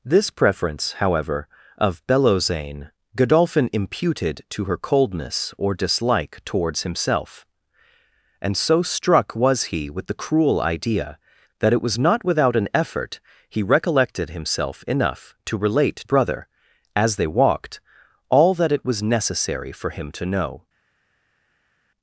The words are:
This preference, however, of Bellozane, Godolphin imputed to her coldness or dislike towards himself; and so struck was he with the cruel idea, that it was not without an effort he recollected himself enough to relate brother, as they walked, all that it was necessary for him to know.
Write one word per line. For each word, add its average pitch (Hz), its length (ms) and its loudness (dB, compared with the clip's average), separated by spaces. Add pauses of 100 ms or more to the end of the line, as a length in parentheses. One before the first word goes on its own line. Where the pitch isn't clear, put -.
This 175 280 2
preference, 90 640 0
however, 78 540 -2 (300)
of 95 300 -2
Bellozane, 87 840 0 (260)
Godolphin 147 560 2
imputed 101 800 -4
to 104 160 -6
her 92 120 -2
coldness 98 840 -2
or 98 160 0
dislike 95 680 -2
towards 82 380 -4
himself; - 640 -4 (960)
and 101 160 -2
so 165 240 4
struck - 540 0
was 123 300 2
he 76 260 -6
with 87 160 -8
the - 100 -4
cruel 147 420 2
idea, 82 600 -2 (400)
that 110 140 4
it - 100 0
was 110 160 -2
not 175 240 2
without 147 320 2
an 101 180 2
effort - 460 -2 (280)
he - 140 -4
recollected 123 720 0
himself 78 560 -6
enough 107 480 -2 (100)
to - 120 -4
relate 107 440 0
brother, 117 460 0 (480)
as 107 220 2
they 87 100 0
walked, 98 540 0 (480)
all 165 240 6
that 165 180 0
it 147 140 -2
was 110 160 -2
necessary 85 720 -2
for - 160 -6
him 73 220 -8
to - 120 -8
know. 87 400 -4 (1400)